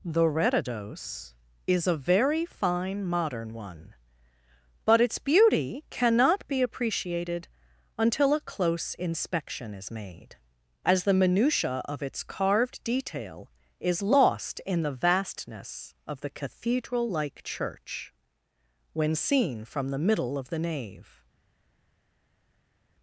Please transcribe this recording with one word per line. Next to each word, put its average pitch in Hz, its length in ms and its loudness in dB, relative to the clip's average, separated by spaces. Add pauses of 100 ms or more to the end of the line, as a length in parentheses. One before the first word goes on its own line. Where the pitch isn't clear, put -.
The 165 200 2
reredos 147 1120 -2 (320)
is 180 180 2
a 175 100 2
very 233 480 2
fine 190 600 -2
modern 143 480 -2
one, 92 400 -10 (880)
but 220 160 6
its 240 200 2
beauty 277 720 4
cannot 247 560 4
be 262 160 0
appreciated 175 840 -2 (520)
until 269 340 4
a 302 80 0
close - 540 -2
inspection 160 800 -4
is 98 160 -12
made, 104 460 -10 (460)
as 185 200 4
the 196 100 4
minutiae 185 720 2
of 143 160 -6
its 139 220 -6
carved 202 600 0
detail 117 680 -6 (280)
is 180 220 0
lost 202 640 4
in 175 160 0
the 143 160 -2
vastness 175 960 -4 (140)
of 143 140 -6
the 143 100 -4
cathedral 240 760 -4
like 156 380 -4
church, - 680 -8 (800)
when 156 220 0
seen 151 500 0
from 135 240 -4
the 139 160 -2
middle 151 320 0
of 131 140 -6
the 160 80 -2
nave. 139 640 -6 (1800)